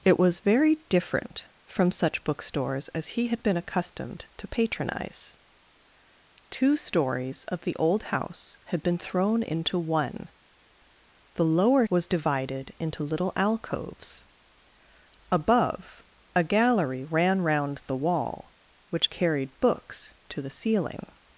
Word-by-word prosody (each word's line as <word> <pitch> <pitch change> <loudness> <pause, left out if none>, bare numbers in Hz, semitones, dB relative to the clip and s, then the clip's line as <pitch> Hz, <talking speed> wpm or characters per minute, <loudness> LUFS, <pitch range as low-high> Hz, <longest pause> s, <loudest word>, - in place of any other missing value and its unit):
It 185 -2 +7
was 180 -1 +5
very 305 +11 +5
different 180 -1 0 0.2
from 180 -3 +2
such 165 -4 +2
bookstores 140 -2 -3
as 160 0 -6
he 240 0 -1
had 235 0 -3
been 200 -5 +2
accustomed 180 +1 -5
to - - -10
patronize. 230 -1 -3 1.1
Two 275 +3 +3
stories 135 - -1
of 180 -2 -5
the - - -3
old 175 +7 +2
house - - -3
had 175 -5 -3
been 175 +1 +1
thrown 200 +6 +1
into 165 0 -1
one: 160 -5 -2 1.1
the 170 - +2
lower 215 +11 +5
was 175 -2 +2
divided 135 -6 -2
into 160 -1 -4
little 160 +5 -1
alcoves; 215 +4 -2 1.1
above, 185 +8 +2 0.3
a 180 - +5
gallery 180 - +2
ran 170 +5 +3
round 145 -4 +1
the 135 - -5
wall, 160 +4 -2 0.4
which 165 - +3
carried 140 -7 -1
books - - 0
to - - -6
the 135 -1 -8
ceiling. 215 -1 -2
175 Hz, 125 wpm, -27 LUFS, 150-200 Hz, 1.1 s, It